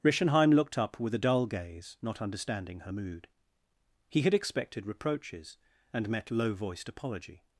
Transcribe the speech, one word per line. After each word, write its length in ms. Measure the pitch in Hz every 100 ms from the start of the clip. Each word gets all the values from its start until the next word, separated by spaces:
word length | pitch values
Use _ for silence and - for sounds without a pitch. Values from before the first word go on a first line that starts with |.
Rischenheim 480 | 151 143 175 156 156
looked 260 | 151 147 -
up 220 | 107 -
with 140 | 117
a 60 | 110
dull 280 | 127 127 117
gaze, 520 | 104 87 85 - -
not 200 | 117 110
understanding 580 | 104 98 - 104 90 90
her 120 | 85
mood. 400 | 98 95 85 - _ _ _ _ _ _ _ _
He 120 | 156
had 120 | 156
expected 520 | 202 - - 120 - 101
reproaches, 720 | 104 151 147 - 85 78 - _ _ _
and 160 | 120 104
met 200 | 110 -
low 240 | 117 113
voiced 340 | 101 104 87 -
apology. 540 | - 139 98 - 80 _